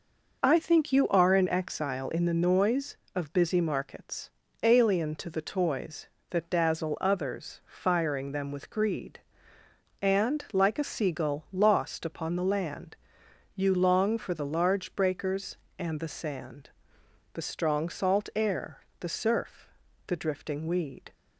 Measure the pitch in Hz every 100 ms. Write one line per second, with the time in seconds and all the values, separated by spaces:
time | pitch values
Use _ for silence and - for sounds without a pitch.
0 | _ _ _ _ 254 320 - 339 294 269
1 | 269 190 180 190 185 180 185 - 147 131
2 | 135 170 175 170 175 185 208 262 269 -
3 | _ 185 151 185 170 180 165 139 - -
4 | - - - _ _ _ 226 247 226 180
5 | 156 156 170 160 - 185 175 135 127 -
6 | - _ _ 175 - 170 165 160 156 151
7 | 190 196 139 123 - - _ - 190 175
8 | 160 139 139 143 139 143 - 214 214 160
9 | 180 - _ _ - - - _ _ _
10 | 196 196 226 294 - 190 196 214 285 -
11 | 202 160 151 147 - 180 214 175 139 -
12 | 160 - 165 175 185 202 170 131 160 -
13 | _ _ - - _ - 190 180 180 185
14 | 196 220 - 165 143 160 180 196 - -
15 | 190 185 185 196 - - _ - 170 156
16 | 160 - 156 139 127 143 - _ _ _
17 | _ _ _ - - - 160 151 170 -
18 | 185 196 - 208 220 160 - - _ _
19 | 170 - 220 233 - - - _ _ _
20 | - 165 156 143 - 147 160 180 151 131
21 | - _ _